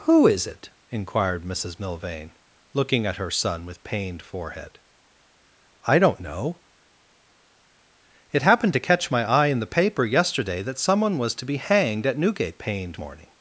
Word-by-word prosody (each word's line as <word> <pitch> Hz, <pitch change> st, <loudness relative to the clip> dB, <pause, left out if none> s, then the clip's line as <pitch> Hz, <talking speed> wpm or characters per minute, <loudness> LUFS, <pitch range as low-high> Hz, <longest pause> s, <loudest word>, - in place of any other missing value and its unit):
'Who 320 Hz, -1 st, +8 dB
is 430 Hz, -1 st, +4 dB
it?' -, -, -14 dB, 0.2 s
inquired 95 Hz, -5 st, -2 dB
Missus 90 Hz, -1 st, -5 dB
Milvain, 85 Hz, -4 st, -8 dB, 0.4 s
looking 135 Hz, -5 st, +1 dB
at 95 Hz, -4 st, -3 dB
her -, -, -5 dB
son 85 Hz, 0 st, -1 dB
with 90 Hz, -1 st, -15 dB
pained 95 Hz, -6 st, -6 dB
forehead. -, -, -11 dB, 1.0 s
'I -, -, +5 dB
don't -, -, +4 dB
know. -, -, -6 dB, 1.7 s
It 145 Hz, -, +2 dB
happened 230 Hz, -, +5 dB
to -, -, +3 dB
catch 175 Hz, -3 st, +2 dB
my 120 Hz, -1 st, +2 dB
eye 140 Hz, +6 st, +4 dB
in 140 Hz, -5 st, +1 dB
the 110 Hz, -, -5 dB
paper 170 Hz, -, +2 dB
yesterday 130 Hz, -, +1 dB
that 130 Hz, +3 st, -6 dB
someone 195 Hz, 0 st, +2 dB
was 115 Hz, -1 st, -1 dB
to 125 Hz, -, -8 dB
be 140 Hz, +1 st, -3 dB
hanged 135 Hz, -, +2 dB
at 135 Hz, -, 0 dB
Newgate 200 Hz, +6 st, -1 dB
pained 95 Hz, -6 st, -6 dB
morning. -, -, -14 dB
125 Hz, 160 wpm, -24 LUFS, -, 1.7 s, Who